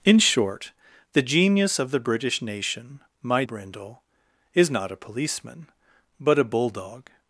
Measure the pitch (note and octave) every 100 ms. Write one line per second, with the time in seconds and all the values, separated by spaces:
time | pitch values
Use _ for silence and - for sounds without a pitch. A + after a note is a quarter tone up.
0 | - A3 - - G2 G2+ - _ _ _
1 | _ C#3+ B2+ D#3 F#3+ G3 G3 - C3 C3+
2 | A#2+ A2+ B2+ - A2+ G#2 G2 - B2 C#3
3 | _ _ B2 B2 C3 A2 G2 G#2 G2+ A#2+
4 | _ _ _ _ _ F3 E3+ A#2+ F#2+ F#2+
5 | - A2 D3+ - A#2 C#3+ D#3 _ _ _
6 | _ _ C3+ D3+ A#2+ A2 A#2+ G#2 F#2 A#2+
7 | - _